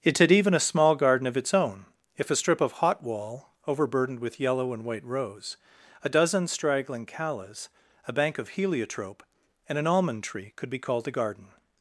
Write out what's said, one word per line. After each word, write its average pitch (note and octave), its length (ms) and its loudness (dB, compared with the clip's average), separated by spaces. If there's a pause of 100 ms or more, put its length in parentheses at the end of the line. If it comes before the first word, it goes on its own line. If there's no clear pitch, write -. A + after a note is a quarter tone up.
It D#3+ 140 4
had E3 140 8
even G3 240 6
a D#3 40 2
small D#3 360 4
garden C3 320 2
of B2 100 -2
its - 160 -2
own A2+ 320 0 (320)
if - 140 -4
a D3+ 40 2
strip D#3+ 240 0
of C3+ 140 2
hot - 300 0
wall, A2+ 500 -10 (140)
overburdened C3 520 0
with A#2 200 -8
yellow B2+ 340 0
and A2+ 100 -10
white A#2 200 -6
rose, A#2+ 540 -8 (460)
a D3 60 -4
dozen E3+ 400 2
straggling C3+ 580 -2
callas, A2 640 -10 (400)
a B2 60 -8
bank D3 240 0
of A#2 120 -8
heliotrope, A#2+ 760 -4 (440)
and D3 100 -4
an D3+ 100 0
almond E3 360 2
tree G2+ 320 -12
could B2 140 -8
be C3 100 -6
called A#2+ 280 -4
a C#3 40 -6
garden. G#2+ 380 -4 (340)